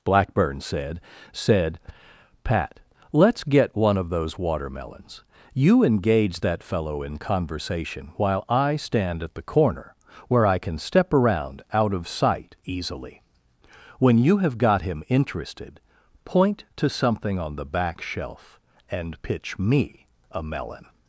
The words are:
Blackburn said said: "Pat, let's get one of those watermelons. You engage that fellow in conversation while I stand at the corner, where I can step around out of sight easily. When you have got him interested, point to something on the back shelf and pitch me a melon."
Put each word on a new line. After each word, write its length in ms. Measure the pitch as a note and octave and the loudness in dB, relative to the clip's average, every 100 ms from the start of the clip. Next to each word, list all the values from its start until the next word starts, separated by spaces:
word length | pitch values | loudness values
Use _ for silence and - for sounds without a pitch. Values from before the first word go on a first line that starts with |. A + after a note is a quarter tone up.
Blackburn 580 | - G2 G2 - D#2+ C#2 | 4 2 4 0 0 -2
said 380 | - E2 D#2 E2+ - - - | -6 -6 -6 -10 -14 -20 -18
said: 480 | - - G#2 D#2+ E2+ - - - - _ _ | -6 2 2 2 -4 -18 -20 -20 -20 _ _
"Pat, 360 | - A2 D2 - _ _ _ | -2 0 -2 -10 _ _ _
let's 320 | D3 G3+ - | 4 4 2
get 320 | - C#3 A#2+ | 2 2 2
one 220 | G#2 G#2+ G2 | 2 2 2
of 120 | F2 | 0
those 300 | F2 D#2+ - | -2 -4 -4
watermelons. 840 | E2+ D#2 C#2 C2 - - - - _ _ _ | -4 -4 -6 -10 -14 -18 -20 -20 _ _ _
You 300 | C3 C#3+ B3 | 0 4 6
engage 560 | F#3 G#2+ G#2+ A2+ G#2+ - | 4 2 4 4 2 -2
that 240 | F#2 E2+ | -4 -4
fellow 400 | - F2+ D#2 D2 | -6 -6 -6 -8
in 140 | C#2+ D2+ | -8 -10
conversation 920 | - F#2+ D#2+ D2+ - E2+ D#2 - C#2+ | -4 -2 -2 -8 -6 -6 -6 -10 -14
while 300 | - G2+ F#2+ - | -2 0 0 0
I 280 | B2 C#3+ D3+ | 0 0 -4
stand 440 | - A#2 F#2 E2 | -2 -2 -2 -4
at 140 | E2 | -8
the 60 | - | -10
corner, 540 | - D3+ C#3 - - _ _ - - | 0 2 2 0 -12 _ _ -20 0
where 180 | B2 | 2
I 120 | G#2+ F#2 | 4 2
can 200 | - D#2+ | -2 -8
step 360 | - F#3 F3+ | 0 0 4
around 480 | C#3+ A#2+ F2 C2+ C#2 - | 2 4 2 -4 -12 -4
out 200 | A2 G#2+ | 0 0
of 140 | F#2+ E2+ | -2 -6
sight 480 | - C3 G2 - - | 0 0 0 -6 -18
easily. 560 | - F2+ F2 C2+ B1+ - _ _ _ _ _ - - - | -10 -8 -8 -10 -14 -18 _ _ _ _ _ -20 -20 2
When 180 | B2+ A#2 | 4 6
you 200 | C3 G3+ | 6 4
have 200 | F3+ A#2 | 2 2
got 240 | A2+ G2 | 2 2
him 220 | D#2+ D#2 - | 0 -6 0
interested, 680 | C3 C#3+ F2 C#2+ - - - _ _ _ _ | 2 2 -4 -10 -14 -18 -20 _ _ _ _
point 380 | - F3+ G3 G#3 - - | -2 2 2 0 -12 -4
to 120 | D3 | -4
something 480 | - B2+ A2 G#2 F#2+ | 0 0 0 -2 -4
on 200 | D#2 D2 | -4 -8
the 80 | |
back 360 | C#2+ F2+ F2 D#2+ | -6 -4 -4 -6
shelf 580 | - - C#2 - - _ _ _ _ | -10 -8 -10 -12 -20 _ _ _ _
and 320 | F#2+ E2 D#2 | -8 -8 -10
pitch 380 | - G2+ - - | -8 -8 -6 -4
me 460 | F#2+ C#3 - - _ _ _ | 2 2 0 -8 _ _ _
a 100 | F2+ | -10
melon." 480 | D#2 D2+ A#1 A1+ - _ | -8 -8 -10 -14 -20 _